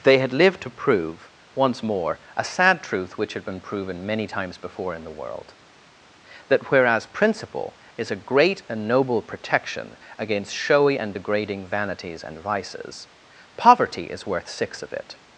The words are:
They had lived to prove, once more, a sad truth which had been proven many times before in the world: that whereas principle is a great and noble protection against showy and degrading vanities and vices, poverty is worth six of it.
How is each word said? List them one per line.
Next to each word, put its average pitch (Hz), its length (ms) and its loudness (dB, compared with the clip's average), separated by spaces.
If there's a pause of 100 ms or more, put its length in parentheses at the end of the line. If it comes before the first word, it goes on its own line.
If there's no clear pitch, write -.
They 135 140 8
had 131 160 0
lived 170 280 6
to - 80 -10
prove, 85 600 0 (240)
once 131 320 0
more, 90 360 -2 (180)
a 113 80 -2
sad 185 380 2
truth 92 340 -4
which 107 160 -2
had 98 120 -8
been 92 160 -8
proven 95 460 -6
many 107 200 -2
times 95 340 -6
before 90 360 -8
in 82 100 -12
the 78 120 -12
world: - 380 -10 (920)
that - 220 2
whereas 123 360 4
principle - 720 -2 (180)
is 117 140 -6
a 98 120 -6
great 165 460 4
and 110 180 -4
noble 123 360 2
protection - 760 -4 (220)
against 104 360 -4
showy 143 440 4
and 104 160 -4
degrading 98 560 -4
vanities 95 560 -6
and 78 160 -12
vices, - 640 -6 (500)
poverty 143 500 6
is 90 200 -10
worth 90 240 -2
six - 320 -6
of - 100 -12
it. - 260 -10 (200)